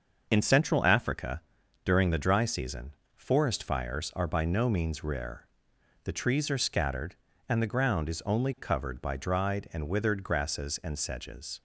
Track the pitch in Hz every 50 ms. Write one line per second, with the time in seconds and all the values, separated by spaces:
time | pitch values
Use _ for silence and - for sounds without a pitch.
0 | _ _ _ _ _ _ 110 107 - - 135 139 165 - 160 127 - 87 98 120
1 | - - 67 - - 62 67 78 _ _ _ _ _ _ _ _ _ - 92 92
2 | 95 90 82 78 69 92 98 107 120 117 - - 65 64 - 62 60 69 - _
3 | _ _ _ _ - - 131 147 156 127 101 - - - 82 64 62 60 64 76
4 | - - - - 90 82 - 82 80 82 87 104 120 123 107 90 82 80 78 -
5 | - 76 71 64 60 58 57 - - _ _ _ _ _ _ _ _ _ _ _
6 | _ 98 92 - - 123 131 147 147 - 143 131 - - - 95 76 69 65 65
7 | 71 90 - _ _ _ _ _ _ - 120 113 113 110 117 123 131 131 104 82
8 | 78 78 82 - - 98 104 117 127 135 135 _ - - 92 67 69 65 62 -
9 | - 69 69 69 - 90 90 92 98 101 101 101 - - - 78 76 73 92 104
10 | 101 110 107 98 92 - 87 73 73 73 - - 73 71 - - - 82 76 73
11 | - - 67 60 - 62 57 62 - - - -